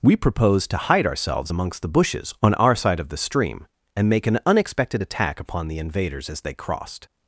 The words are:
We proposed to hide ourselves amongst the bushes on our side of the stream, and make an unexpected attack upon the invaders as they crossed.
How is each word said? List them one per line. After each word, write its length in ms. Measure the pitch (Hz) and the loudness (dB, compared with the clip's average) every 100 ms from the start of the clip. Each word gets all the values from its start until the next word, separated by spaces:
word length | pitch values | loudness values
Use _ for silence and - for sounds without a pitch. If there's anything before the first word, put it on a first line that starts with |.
We 120 | 120 | 6
proposed 560 | - 139 - 110 98 - | 4 2 4 4 4 0
to 80 | - | -6
hide 280 | - 185 | 0 2
ourselves 460 | 92 69 - 67 73 | 2 -2 -4 -4 -4
amongst 320 | 85 92 - | -2 -4 -4
the 80 | 85 | 0
bushes 460 | 78 180 - - - | 2 2 -2 -10 0
on 100 | 107 | 2
our 200 | - 123 | 4 2
side 260 | 117 107 85 | 4 0 0
of 80 | 76 | -4
the 80 | 85 | -8
stream, 500 | - 143 90 50 - _ _ - | -4 -2 -2 -6 -18 _ _ 0
and 140 | 107 | 2
make 160 | 110 117 | 2 2
an 120 | 113 | 2
unexpected 580 | - 214 - - 127 113 | 4 2 2 -4 -4 -4
attack 380 | 95 - 104 71 | -6 -2 -2 -4
upon 300 | - 87 80 | -8 -6 -4
the 100 | 80 | -6
invaders 500 | 80 98 90 69 - | -4 -2 -4 -6 -10
as 120 | 78 | -10
they 120 | 73 | -10
crossed. 560 | 67 - 65 - - - _ | -10 -6 -6 -6 -18 -20 _